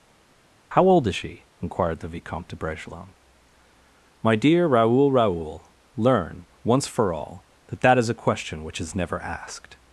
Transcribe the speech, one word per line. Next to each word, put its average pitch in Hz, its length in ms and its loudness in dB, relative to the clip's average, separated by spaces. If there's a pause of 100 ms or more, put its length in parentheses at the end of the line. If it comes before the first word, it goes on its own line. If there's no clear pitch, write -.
(720)
"How 175 140 6
old 175 180 6
is 90 100 -2
she?" - 340 -12 (160)
inquired 82 380 -4
the 87 60 -12
Vicomte 82 420 -12
de - 60 -12
Bragelonne. 82 600 -12 (1040)
"My 113 140 4
dear 160 320 4
Raoul 127 440 4
Raoul, 85 640 0 (220)
learn, 87 500 0 (180)
once 123 220 2
for 101 260 -2
all, 80 360 -10 (220)
that - 120 -10
that 127 160 6
is 117 100 0
a 117 160 -6
question 95 400 -4
which 80 160 -12
is 82 140 -8
never 90 260 -4
asked. - 600 -14 (140)